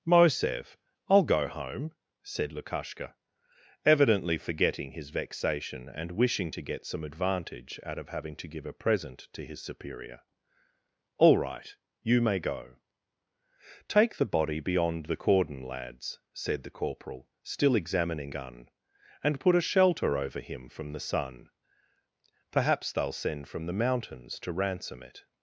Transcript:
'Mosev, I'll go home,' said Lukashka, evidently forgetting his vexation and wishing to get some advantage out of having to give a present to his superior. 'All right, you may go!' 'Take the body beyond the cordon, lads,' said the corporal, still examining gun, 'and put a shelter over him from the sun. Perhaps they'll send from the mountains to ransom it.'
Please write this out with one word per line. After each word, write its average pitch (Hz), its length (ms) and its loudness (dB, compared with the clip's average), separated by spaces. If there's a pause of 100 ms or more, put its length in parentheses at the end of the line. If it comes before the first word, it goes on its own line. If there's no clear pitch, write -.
'Mosev, 160 720 4 (320)
I'll 196 140 8
go 80 240 2
home,' 76 440 -6 (320)
said 76 280 -4
Lukashka, 73 640 -8 (720)
evidently 110 540 4
forgetting 78 540 0
his 73 180 -10
vexation 76 760 -4
and 82 260 -8
wishing 95 380 0
to 82 100 -8
get 73 240 -8
some 80 180 -6
advantage 80 840 -4
out 78 120 -6
of 76 100 -10
having 78 300 -8
to 82 100 -12
give 76 180 -10
a 73 60 -6
present 85 600 -2
to 76 120 -10
his 76 160 -12
superior. 62 600 -12 (960)
'All 156 200 8
right, 65 380 -6 (260)
you 120 200 2
may 101 180 2
go!' 64 380 -6 (1120)
'Take 220 260 4
the 135 100 2
body 78 360 0
beyond 85 460 0
the 80 100 -2
cordon, 80 460 2
lads,' 62 560 -10 (120)
said 71 320 -4
the - 100 -14
corporal, 67 540 -8 (160)
still 139 320 2
examining 85 560 0
gun, 64 380 -10 (520)
'and 147 180 0
put 175 160 4
a 175 40 4
shelter 170 560 2
over 69 240 -2
him 65 300 -10
from 76 240 -8
the 73 120 -8
sun. 65 440 -4 (1000)
Perhaps 139 420 0
they'll 71 180 0
send 73 360 -4
from 82 180 -6
the 90 140 -2
mountains 113 600 -4
to 90 120 -6
ransom 90 500 -4
it.' - 220 -20 (180)